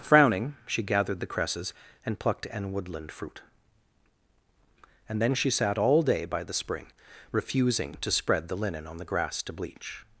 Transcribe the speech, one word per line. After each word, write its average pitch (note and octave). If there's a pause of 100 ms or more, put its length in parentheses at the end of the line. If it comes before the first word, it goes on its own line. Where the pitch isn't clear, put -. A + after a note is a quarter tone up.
Frowning, C3+ (100)
she -
gathered G2+
the F#2+
cresses F2 (320)
and A2
plucked -
an G2+
woodland F2
fruit. - (1700)
And A2
then A#2+
she C#3
sat G#2
all C3
day F#2+
by E2+
the F2
spring, D#2 (440)
refusing A2+
to G2+
spread E2+
the F2+
linen F2
on E2
the F2
grass E2+
to -
bleach. - (160)